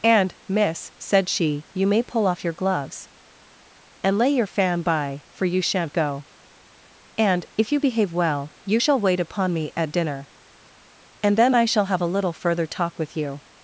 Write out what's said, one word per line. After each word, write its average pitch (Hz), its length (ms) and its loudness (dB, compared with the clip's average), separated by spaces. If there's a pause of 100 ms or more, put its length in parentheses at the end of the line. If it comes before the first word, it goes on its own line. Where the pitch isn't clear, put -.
And, 208 320 4 (120)
miss, 190 500 -2
said 196 320 0
she, 151 440 -2
you 185 120 0
may 202 160 2
pull 226 240 -2
off 180 180 0
your 170 100 -2
gloves, 170 560 -4 (960)
and 196 140 2
lay 240 120 4
your 254 180 2
fan 180 340 0
by, 147 480 -2
for - 160 -4
you 180 160 0
shan't 170 320 -2
go; 143 320 -2 (920)
and, 190 280 2 (120)
if 220 140 0
you 285 80 2
behave 226 320 0
well, 156 440 -2 (100)
you 208 140 2
shall 269 200 2
wait 185 220 2
upon 185 320 -2
me 160 240 -2
at 156 160 -2
dinner, 147 380 -4 (920)
and 208 140 4
then 247 180 4
I 233 120 4
shall 214 200 0
have 180 140 -2
a 175 60 0
little 185 260 -2
further 170 340 -2
talk 170 320 -6
with 156 180 -6
you. 143 260 -6 (220)